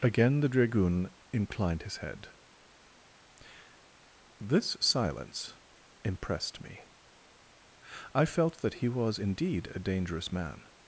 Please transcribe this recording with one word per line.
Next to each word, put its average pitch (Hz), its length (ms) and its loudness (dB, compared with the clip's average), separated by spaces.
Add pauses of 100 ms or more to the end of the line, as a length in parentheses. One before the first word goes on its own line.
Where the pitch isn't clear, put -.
Again 123 360 6
the 147 100 4
Dragoon 104 640 4 (180)
inclined 95 520 0
his - 140 -10
head. 92 320 -10 (2000)
This 127 400 0
silence - 800 0 (440)
impressed - 560 -4
me. - 300 -16 (1200)
I 147 120 4
felt 160 340 0
that - 160 -2
he 123 140 -2
was 113 300 -2
indeed 95 580 -2
a 95 40 -6
dangerous 92 520 -2
man. 82 380 -6 (180)